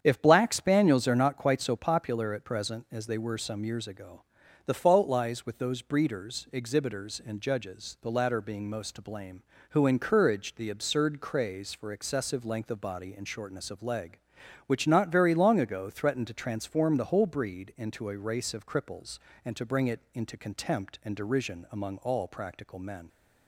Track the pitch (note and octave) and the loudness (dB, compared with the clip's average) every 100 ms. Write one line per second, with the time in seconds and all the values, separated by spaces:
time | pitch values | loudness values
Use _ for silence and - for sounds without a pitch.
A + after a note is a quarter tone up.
0 | - C3 D3+ F3 A#3 - - G3 G3 C3 | 2 4 8 8 8 0 4 6 8 6
1 | B2+ B2 C3+ - C#3 C3+ - A#2 - E3 | 4 4 2 2 0 0 0 -2 0 0
2 | - A#2 A2 G#2 - A2 G2+ A2+ - A#2 | 0 -4 -4 -6 -6 -6 -4 -8 -10 -12
3 | A2 A2 A2+ A2+ - G#2+ G#2+ A#2 G#2+ F#2+ | -6 -4 -4 -6 -6 -6 -4 -6 -8 -14
4 | F#2 F2+ _ _ _ _ - C3 F3 F#3+ | -18 -20 _ _ _ _ -4 4 8 8
5 | F#3+ B2 A#2 A#2+ - - B2+ B2+ - C#3+ | 6 2 0 -4 -8 -6 -4 -4 0 2
6 | D3+ G2+ G#2 - - C3 A#2 D3 C3+ G2+ | 2 -2 -10 -12 -8 -8 0 0 0 -6
7 | G#2 - - G#2 C3+ C3 G#2 F#2+ - - | -10 -12 -10 -6 -2 -4 -4 -14 -16 -10
8 | A#2 A#2 B2 A#2 G#2 G#2 G#2 G#2+ G#2 - | -4 0 0 0 -4 -8 -6 -6 -10 -12
9 | G2+ G#2 F#2+ F#2+ _ _ _ D3+ C#3 C3 | -12 -12 -14 -18 _ _ _ 2 4 4
10 | - A3 D#3+ G2+ - - A2 G#2 - D3+ | 4 4 4 2 -6 -8 -8 -6 -2 0
11 | D3+ D3 - D3 A2 F#2+ G2+ - G#2+ G#2 | 0 -2 -4 -2 -2 -6 -12 -10 -10 -10
12 | - C3+ - C3 A2+ A2+ A2 G#2+ G2+ F2+ | -4 -4 -2 -4 -2 -4 -4 -6 -6 -8
13 | F#2 G2 G2 - G2+ F#2+ - G2 A2+ A#2 | -10 -12 -12 -10 -10 -10 -12 -10 -6 -6
14 | E2 - _ _ - - - C3+ D#3 E3 | -6 -18 _ _ -20 -20 -2 0 6 6
15 | F#3+ F3+ F3 E3 G3 A3 A#2 F#2+ G2 - | 6 4 4 6 6 4 0 -4 -8 0
16 | D3 B2+ A#2 - B2+ A2+ - D#3 D#3+ C#3+ | 0 0 -6 -6 -6 -6 -2 0 2 2
17 | A2 F#3 G#3 C#3+ G#2+ F2+ F#2+ - A2 - | 2 2 2 0 -4 -6 -14 -8 -8 -6
18 | G#2+ G2+ G#2+ A#2 - A2 - D3 - F2 | -8 -6 -4 -4 -4 -8 -4 -6 -4 -14
19 | - - _ - B2 A2 A#2 C3+ B2+ A2+ | -14 -18 _ -12 -10 -8 -2 0 0 -2
20 | _ B2+ A2 - A2 F#2+ - C3 G2 - | _ -8 -8 -8 -10 -8 -4 -4 -4 -12
21 | A#2 G#2 G#2 C3+ A#2 F2 - G#2+ G2 F#2+ | -8 -6 -2 -2 -2 -12 -10 -8 -6 -6
22 | B2 B2+ F2+ - F#2+ - G2+ F#2+ F#2+ F#2+ | -4 -4 -6 -10 -12 -12 -16 -12 -12 -12
23 | E2 _ _ _ | -16 _ _ _